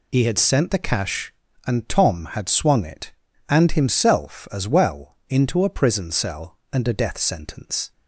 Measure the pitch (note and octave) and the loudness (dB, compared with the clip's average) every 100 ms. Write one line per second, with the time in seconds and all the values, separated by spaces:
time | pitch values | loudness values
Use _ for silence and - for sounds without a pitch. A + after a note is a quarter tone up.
0 | _ B2+ A2+ G#2+ - C3+ E3+ F#3+ - G#2 | _ 0 2 0 2 2 2 -2 0 -2
1 | G2 - - _ _ _ - A#2+ - - | -2 -6 -10 _ _ _ -4 -4 0 4
2 | E3 F2 E2 - F#2+ - D#3 C3+ D#2+ - | 4 2 -6 -8 -4 0 2 2 0 -10
3 | - _ _ _ - D3+ E3+ - C3+ - | -16 _ _ _ 0 4 4 4 2 2
4 | A3+ A2+ D2 - - G2+ G2 D#3 E3 D2 | 2 2 -2 -18 -12 -8 0 2 2 -2
5 | C#2+ _ _ C3 C3+ F3 F#3+ - C3 G#2 | -16 _ _ 0 2 2 -2 2 0 0
6 | E2+ - G2+ D2+ E2 _ _ C3 A#2+ G#2+ | -4 -4 -6 -8 -14 _ _ -2 -2 -2
7 | G#2+ - - D#2 D2 - - - - _ | -4 -2 -6 -6 -12 -16 -10 -10 -10 _